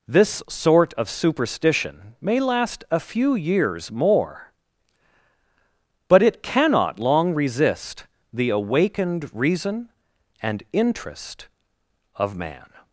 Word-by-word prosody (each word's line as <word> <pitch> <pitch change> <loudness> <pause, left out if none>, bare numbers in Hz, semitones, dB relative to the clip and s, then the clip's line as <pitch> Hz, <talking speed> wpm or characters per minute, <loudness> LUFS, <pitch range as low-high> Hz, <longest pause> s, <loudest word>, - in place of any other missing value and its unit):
This 205 +4 +3
sort 165 +1 +4
of - - -4
superstition 130 - -1
may 215 - 0
last 245 -4 -1
a 165 - +2
few 260 - -1
years 160 - -2
more, - - 0 1.6
but 185 +2 +8
it 230 -1 +2
cannot 290 - +2
long 155 +8 +2
resist 145 -1 -2 0.3
the 125 +1 -1
awakened 165 - -1
reason 185 - -2 0.5
and 105 -2 -5
interest 230 +3 -4 0.7
of 100 -1 -4
man. 80 -7 -11
165 Hz, 100 wpm, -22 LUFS, -, 1.6 s, but